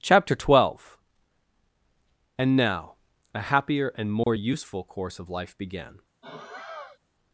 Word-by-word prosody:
CHAPTER - - +6
twelve - - +3 1.4
And 130 +1 +2
now 100 -11 +1 0.4
a - - -4
happier 140 0 +1
and 105 -2 -6
more 115 +2 +1
useful 110 - -4
course 95 0 -10
of 90 - -14
life 90 0 -9
began. 95 -1 -11
105 Hz, 105 wpm, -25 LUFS, 95-130 Hz, 1.4 s, CHAPTER